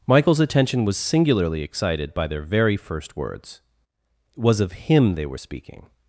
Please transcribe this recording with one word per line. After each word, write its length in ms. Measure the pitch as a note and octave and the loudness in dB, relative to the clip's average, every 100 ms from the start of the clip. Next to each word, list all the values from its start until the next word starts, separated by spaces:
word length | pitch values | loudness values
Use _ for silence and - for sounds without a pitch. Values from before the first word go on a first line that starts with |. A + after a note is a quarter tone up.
| - | 4
Michael's 320 | C3+ D3+ D#3 | 4 4 2
attention 440 | D3+ C#3 C3 B2+ | 2 2 0 0
was 140 | G#2 G2 | -2 -2
singularly 640 | - D#3+ D#3+ A2 E2 D#2+ | 0 2 2 2 0 -4
excited 520 | D2 - F#2+ D#2 D2 | -8 -6 -4 -4 -4
by 140 | E2+ D#2 | -6 -4
their 140 | D2+ | -6
very 340 | D2+ G#2 A2+ | -2 0 0
first 400 | G2+ - D#2 - | 0 -6 -10 -10
words. 460 | - B1 G1+ - - _ _ _ _ _ _ _ | -10 -10 -10 -18 -20 _ _ _ _ _ _ _
It 40 | - | -2
was 200 | A#2 G#2+ | 0 2
of 140 | F#2+ | -2
him 420 | - - D#3 A#2 | -4 2 4 4
they 120 | D#2+ D2 | 2 -6
were 100 | C2 | -10
speaking. 540 | - C2 - - - _ | -12 -14 -14 -20 -20 _